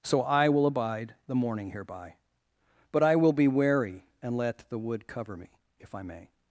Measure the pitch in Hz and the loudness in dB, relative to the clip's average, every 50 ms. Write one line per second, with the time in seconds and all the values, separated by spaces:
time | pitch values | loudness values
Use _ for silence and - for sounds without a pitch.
0 | - - - 135 123 139 143 143 147 151 143 143 143 143 139 127 113 113 113 110 | 0 0 0 0 2 2 2 4 4 4 4 4 2 2 2 0 -2 -2 -4 -6
1 | 113 110 - _ _ - 131 127 123 117 110 104 101 98 101 104 95 - 92 92 | -8 -10 -14 _ _ -2 -2 0 0 0 -2 -4 -6 -8 -8 -10 -10 -10 -12 -14
2 | 87 85 - _ _ _ _ _ _ _ _ _ _ _ _ _ _ _ - 151 | -14 -16 -18 _ _ _ _ _ _ _ _ _ _ _ _ _ _ _ 0 2
3 | 156 156 160 165 160 160 147 147 147 139 131 139 139 143 143 139 120 98 92 92 | 4 4 4 6 4 4 4 6 4 4 4 4 2 4 2 2 0 -2 -8 -14
4 | _ _ _ _ - 123 120 120 120 120 113 - - _ 123 110 110 117 117 107 | _ _ _ _ -8 -6 -4 -2 -2 -4 -4 -8 -12 _ -10 -8 -6 -6 -6 -8
5 | 104 - - 123 110 107 98 85 92 - _ _ _ _ _ _ - - - 98 | -8 -10 -10 -10 -10 -10 -12 -14 -14 -18 _ _ _ _ _ _ -20 -16 -14 -12
6 | 95 90 85 85 87 _ _ _ _ _ | -12 -12 -14 -14 -18 _ _ _ _ _